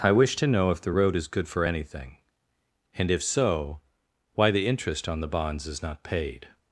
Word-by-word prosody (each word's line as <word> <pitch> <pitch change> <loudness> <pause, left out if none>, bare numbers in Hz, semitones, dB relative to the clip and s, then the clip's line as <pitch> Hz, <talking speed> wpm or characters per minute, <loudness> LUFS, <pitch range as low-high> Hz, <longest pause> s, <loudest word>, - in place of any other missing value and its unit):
I 100 - +7
wish 130 +5 +6
to 150 - +2
know 95 -9 +4
if 85 -1 -3
the 90 - -3
road 95 +1 +3
is 80 -3 -2
good 90 -1 -3
for 85 0 0
anything, 75 -6 -5 0.8
and 90 -1 -1
if 90 -5 +2
so, 75 -1 0 0.5
why 110 0 +5
the 100 +1 +1
interest 100 - -2
on 80 -1 -4
the 80 - -4
bonds 75 -2 -3
is 75 -1 -8
not 75 -2 -8
paid." - - -5
85 Hz, 205 wpm, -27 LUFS, 75-95 Hz, 0.8 s, I